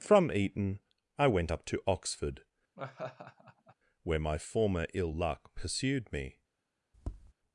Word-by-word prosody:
From 200 -6 +8
Eton 100 0 0 0.4
I 145 - +7
went 90 - +3
up - - -3
to - - -2
Oxford, 70 -2 -1 1.6
where 80 -1 +1
my 75 +1 -1
former 95 -3 +1
ill 85 -5 -1
luck 80 -4 -3
pursued 130 -5 -1
me. 70 -2 -6
95 Hz, 110 wpm, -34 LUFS, 80-110 Hz, 1.6 s, From